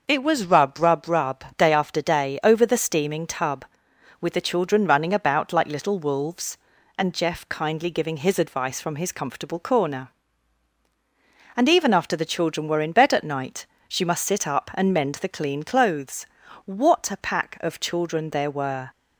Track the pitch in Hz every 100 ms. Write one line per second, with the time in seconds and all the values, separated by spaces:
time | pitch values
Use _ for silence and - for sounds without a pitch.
0 | - 285 277 302 180 175 139 - 170 160
1 | 165 165 135 131 - - 165 151 147 156
2 | 147 151 139 139 214 226 226 240 - 165
3 | 147 156 165 - 160 135 - _ _ _
4 | _ _ 170 - - 175 180 208 190 143
5 | 160 202 151 143 - 170 160 147 202 196
6 | 151 139 151 175 - - _ _ _ -
7 | 190 - 170 165 - - 156 156 170 160
8 | 156 156 165 190 165 135 131 - 160 147
9 | 180 - 139 - 151 170 - 247 170 135
10 | 131 _ _ _ _ _ _ _ _ _
11 | _ _ _ _ - - 254 349 302 185
12 | - 165 160 - 165 151 151 156 156 165
13 | 277 269 156 139 131 - - _ _ -
14 | 175 170 - 202 160 143 - - 190 175
15 | 139 143 - - 147 143 151 262 240 147
16 | 135 - - _ - - - 196 302 -
17 | - 196 - 180 - - 170 - - 175
18 | 170 160 156 147 147 143 139 135 131 _
19 | _